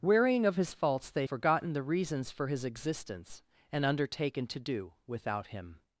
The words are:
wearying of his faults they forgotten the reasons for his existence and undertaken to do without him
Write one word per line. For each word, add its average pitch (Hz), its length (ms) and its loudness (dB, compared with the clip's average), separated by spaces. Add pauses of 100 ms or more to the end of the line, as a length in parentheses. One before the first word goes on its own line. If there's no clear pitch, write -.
wearying 226 460 6
of 190 80 2
his 180 180 2
faults 139 380 0
they 139 160 0
forgotten 156 480 2
the 143 100 0
reasons 151 500 -2
for 139 160 -4
his 131 160 -2
existence 117 760 -6 (280)
and 143 140 0
undertaken 143 640 0
to - 100 -8
do 110 360 -4 (120)
without 110 420 -4
him 87 320 -12 (200)